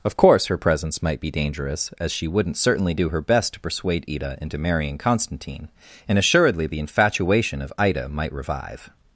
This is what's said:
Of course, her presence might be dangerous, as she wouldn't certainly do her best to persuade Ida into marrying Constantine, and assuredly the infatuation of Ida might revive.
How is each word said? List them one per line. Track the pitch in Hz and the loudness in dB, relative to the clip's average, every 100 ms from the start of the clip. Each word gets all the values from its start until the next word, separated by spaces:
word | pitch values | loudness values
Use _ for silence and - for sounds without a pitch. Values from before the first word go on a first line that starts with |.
Of | 107 - | -4 6
course, | 190 110 - | 8 8 4
her | 90 | 0
presence | 87 78 80 - | 2 2 0 -2
might | 82 73 | -2 -2
be | 80 | -4
dangerous, | 78 73 73 69 78 - - | -2 -2 -4 -6 -6 -8 -6
as | 82 | -6
she | - 80 | -4 -2
wouldn't | 95 87 - | 0 0 0
certainly | 123 110 92 | 0 2 0
do | 80 85 | 0 0
her | 80 | -2
best | 73 117 - | 2 2 2
to | - | -8
persuade | 82 - 92 85 - | -8 -4 -2 -2 -4
Ida | 71 69 65 | -6 -6 -6
into | 78 73 | -8 -4
marrying | 82 82 73 71 | -2 0 -2 -2
Constantine, | 117 117 - - - - 78 _ - - - | 0 0 -2 -10 -10 -14 -16 _ -20 -16 0
and | 101 | 2
assuredly | 92 170 160 85 | 4 4 4 2
the | 78 76 | -4 -4
infatuation | 73 - 104 - 90 110 110 69 | -2 2 2 2 2 2 2 -6
of | 69 - | -8 0
Ida | 101 73 65 | 0 0 -4
might | 73 78 | -4 -6
revive. | 69 - 69 50 - - _ _ | -6 -6 -6 -8 -14 -18 _ _